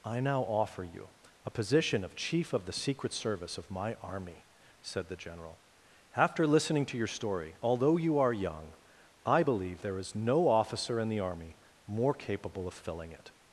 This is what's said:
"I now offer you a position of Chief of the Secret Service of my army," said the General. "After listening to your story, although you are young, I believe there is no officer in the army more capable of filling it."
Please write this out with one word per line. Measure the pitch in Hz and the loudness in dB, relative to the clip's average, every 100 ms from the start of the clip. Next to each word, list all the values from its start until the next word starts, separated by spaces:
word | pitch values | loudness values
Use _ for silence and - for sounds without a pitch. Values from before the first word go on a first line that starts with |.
"I | 110 120 | -4 -2
now | 135 139 | 0 0
offer | 113 107 104 - | 2 2 0 -2
you | 90 92 - - - _ | -10 -12 -16 -20 -20 _
a | - | -8
position | - 104 147 170 113 | -4 4 4 4 0
of | 90 | -2
Chief | - - 165 165 | -8 -2 -2 0
of | 120 | -2
the | 92 | -2
Secret | - - 135 117 | -4 -2 -2 -4
Service | - 113 101 87 - | -2 -4 -4 -6 -10
of | - | -8
my | 95 107 | -6 -4
army," | 110 92 95 90 82 - _ - - | -6 -8 -8 -8 -14 -20 _ -20 -18
said | - 98 90 | -8 -6 -6
the | |
General. | 90 85 85 82 80 _ _ - - _ | -10 -10 -12 -14 -16 _ _ -20 -20 _
"After | 123 165 - 156 | 2 2 4 6
listening | 151 - 156 135 | 6 4 0 0
to | 123 | -2
your | 110 | -4
story, | - 110 92 80 - | -4 -2 -2 -4 -2
although | 117 123 139 170 | 0 4 4 4
you | 165 147 | 4 4
are | 131 | 4
young, | 110 92 78 78 - - - - _ - | 2 -2 -4 -14 -18 -20 -20 -20 _ 2
I | 147 | 4
believe | 156 110 92 87 | 4 2 -2 -4
there | 107 95 | -4 -4
is | 92 107 | -6 -2
no | 113 147 170 | 2 4 6
officer | 110 107 113 - 117 | 6 4 -2 -2 -2
in | 110 | 0
the | 107 | 0
army | 92 85 82 - - _ - | -2 -4 -10 -16 -20 _ -6
more | 107 131 | 0 0
capable | 139 - 101 98 95 90 | 0 -4 -4 -4 -6 -8
of | |
filling | - - 82 82 | -8 -8 -8 -10
it." | 80 - - _ | -14 -20 -20 _